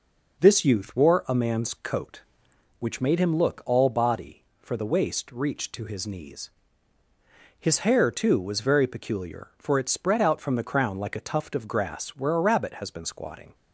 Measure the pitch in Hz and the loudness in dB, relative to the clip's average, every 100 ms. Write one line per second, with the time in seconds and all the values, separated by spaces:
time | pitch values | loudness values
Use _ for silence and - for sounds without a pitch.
0 | _ _ _ _ 180 202 151 110 95 - | _ _ _ _ 6 8 4 2 0 2
1 | 151 175 - 123 117 113 117 - - 95 | 4 4 2 0 0 0 -4 -8 -6 -6
2 | - - _ _ _ _ _ _ 117 - | -6 -18 _ _ _ _ _ _ -8 -2
3 | 127 165 180 160 151 - - 123 131 117 | -2 2 0 2 0 -2 0 2 2 2
4 | 120 110 71 - _ _ - 117 107 170 | 0 0 -6 -20 _ _ -10 -6 -2 0
5 | 151 - - 120 143 - - - 101 98 | 0 -4 -10 -6 -6 -4 -10 -10 -10 -8
6 | 104 92 73 69 - _ _ _ _ _ | -8 -10 -12 -16 -18 _ _ _ _ _
7 | _ _ _ _ - _ 165 - 202 254 | _ _ _ _ -20 _ -2 0 2 4
8 | 131 - 226 127 90 104 117 143 127 113 | 4 2 2 2 0 -4 2 4 2 -2
9 | - 101 90 85 - _ - 139 131 - | -4 -4 -4 -10 -16 _ -2 -2 0 -4
10 | 180 226 185 151 - 120 113 143 120 95 | 0 2 2 2 0 -2 0 0 0 -2
11 | 101 104 - 151 - 139 110 113 92 78 | -6 -8 -4 -4 -2 -6 -2 -2 -2 -6
12 | - 135 135 165 190 226 - - 98 85 | -12 -4 -2 2 2 0 -2 -8 -10 -10
13 | 82 - 78 80 82 _ _ | -10 -10 -12 -12 -18 _ _